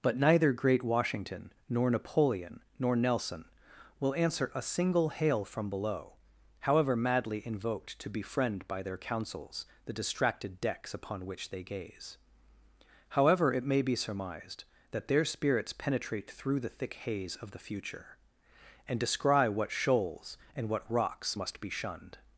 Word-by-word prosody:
But 125 -1 +2
neither 155 +2 +7
great 130 0 +4
Washington, 115 -5 -1 0.2
nor 120 +1 +3
Napoleon, 115 - +1 0.2
nor 125 -1 +2
Nelson, 120 -9 +1 0.5
will 135 0 +1
answer 165 -1 +1
a - - -2
single 175 -2 +2
hail 150 -9 +1
from 105 +1 -5
below, 100 +1 -4 0.4
however 140 -2 +5
madly 115 -3 +1
invoked 110 -2 -5
to - - -8
befriend 105 -2 -2
by 95 -1 -4
their 95 -1 -6
counsels 110 +3 -6 0.2
the - - -6
distracted 95 -2 -1
decks - - -3
upon 95 -4 -8
which 95 - -7
they 95 - -7
gaze; 95 -2 -10 0.9
however 150 0 +6
it 130 -1 0
may 135 0 +3
be 130 -1 +1
surmised, 95 -7 -5 0.3
that - - -5
their 145 +3 +5
spirits 140 -4 +1
penetrate 125 -7 -3
through 140 +1 -1
the 115 -3 -5
thick - - -7
haze 100 -6 -5
of 115 -4 -13
the - - -13
future, 100 -2 -9 0.7
and - - -2
descry 140 -2 +5
what 105 -1 -1
shoals - - +1 0.2
and 110 - -3
what 110 +1 -3
rocks 120 0 0
must - - -5
be - - -8
shunned. - - -6
120 Hz, 150 wpm, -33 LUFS, 100-135 Hz, 0.9 s, neither